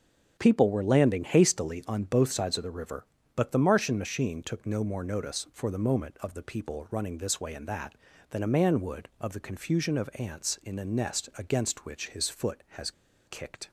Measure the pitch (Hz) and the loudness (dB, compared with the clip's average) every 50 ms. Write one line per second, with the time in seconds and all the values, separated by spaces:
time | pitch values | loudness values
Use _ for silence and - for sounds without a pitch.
0 | _ _ _ _ _ _ _ _ - 233 220 - 120 101 101 104 98 101 127 143 | _ _ _ _ _ _ _ _ 6 6 8 8 6 4 4 0 2 6 6 8
1 | 147 120 95 90 85 - - 160 180 - - - 85 80 85 87 - - 110 104 | 8 6 4 0 -2 4 6 8 8 8 4 -2 -4 -4 -6 -8 -6 -4 -2 -2
2 | 101 95 - 123 131 127 - - 95 90 85 - 85 92 85 87 80 - 76 67 | 0 2 4 4 4 4 2 -2 -2 -2 -2 -4 -6 -6 -8 -8 -8 -8 -10 -10
3 | - _ _ _ _ _ _ - 120 - - 131 143 180 214 214 - - 123 104 | -12 _ _ _ _ _ _ -2 -2 0 2 2 4 6 4 4 4 0 -2 -2
4 | 92 - - - 135 98 82 80 82 - - - - 107 104 107 110 104 98 95 | -2 -4 -2 -2 -2 -2 -2 -6 -8 -8 -10 -6 -4 -4 -2 -2 -2 -2 -2 -4
5 | 90 90 104 101 82 71 - - - - _ - - 110 92 95 107 123 135 113 | -4 -2 -4 -4 -4 -4 -8 -8 -10 -10 _ -4 -4 -4 -2 0 2 2 2 0
6 | 78 - - - - 95 87 90 85 - - 113 - - 76 76 76 - - 110 | 0 -4 -10 -10 -10 -8 -8 -10 -12 -6 -8 -6 -6 -6 -8 -8 -8 -6 -6 -4
7 | 104 92 87 80 90 98 - - 90 80 78 71 73 - 87 82 69 71 _ _ | -4 -4 -6 -6 -4 -4 -4 -4 -4 -8 -8 -10 -8 -6 -6 -6 -8 -12 _ _
8 | _ - - - - _ - 104 107 107 123 156 185 185 165 113 92 90 71 76 | _ -20 -20 -20 -14 _ -4 -2 0 2 2 4 4 4 2 2 0 -4 -8 -10
9 | - - _ _ - 104 95 104 - - 92 - - - 165 170 156 170 151 135 | -12 -16 _ _ -8 -6 -6 -8 -8 -8 -10 -10 -2 0 0 0 2 0 -2 -2
10 | 104 - - - 123 95 78 - - - - - - 107 98 98 98 95 107 123 | -2 -4 -6 -8 -8 -8 -8 -6 -4 -6 -6 -4 -8 -8 -6 -6 -4 -2 0 0
11 | 120 - - - - - - - 98 - 139 127 113 - - - - 76 71 - | 0 0 -2 -6 -6 -6 -12 -12 -2 0 0 0 0 -2 -4 -6 -8 -14 -10 -10
12 | - - - - - - - - - 110 - _ - _ - - 73 - _ _ | -12 -10 -6 -4 -4 -4 -2 -2 -2 -2 -2 _ -18 _ -14 -10 -10 -10 _ _
13 | _ _ _ _ _ _ - - - - - - - - | _ _ _ _ _ _ -12 -12 -12 -12 -12 -16 -18 -18